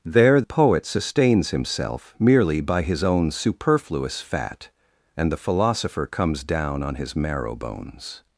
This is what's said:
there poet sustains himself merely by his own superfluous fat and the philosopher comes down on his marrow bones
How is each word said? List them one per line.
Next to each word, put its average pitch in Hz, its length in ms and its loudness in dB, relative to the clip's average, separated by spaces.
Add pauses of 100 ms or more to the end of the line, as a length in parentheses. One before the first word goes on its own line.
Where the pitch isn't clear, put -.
there 120 380 6
poet 113 440 2
sustains 113 640 2
himself 64 680 -6
merely 110 420 4
by 87 220 -2
his 82 200 -2
own 87 280 2
superfluous 98 880 -2
fat - 480 -8 (480)
and 80 140 0
the 80 60 -2
philosopher 92 680 -2
comes 78 380 -4
down 71 400 -4
on 69 120 -6
his 65 200 -10
marrow 71 400 -4
bones - 680 -14 (140)